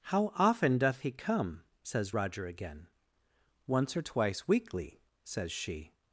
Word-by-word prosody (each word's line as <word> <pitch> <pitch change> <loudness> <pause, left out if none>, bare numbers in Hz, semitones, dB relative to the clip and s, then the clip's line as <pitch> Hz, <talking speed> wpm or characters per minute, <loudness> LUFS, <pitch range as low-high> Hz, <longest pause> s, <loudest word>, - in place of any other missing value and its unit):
'How 200 +5 +2
often 180 - +5
doth 135 0 +3
he 140 - -2
come?' 120 - -2 0.2
says 100 +1 -3
Roger 100 -3 -2
again. 85 -2 -11 0.8
'Once 130 +3 +1
or 170 - 0
twice 110 -9 -1
weekly,' 190 - 0 0.2
says - - -5
she. 80 0 -6
125 Hz, 135 wpm, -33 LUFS, -, 0.8 s, often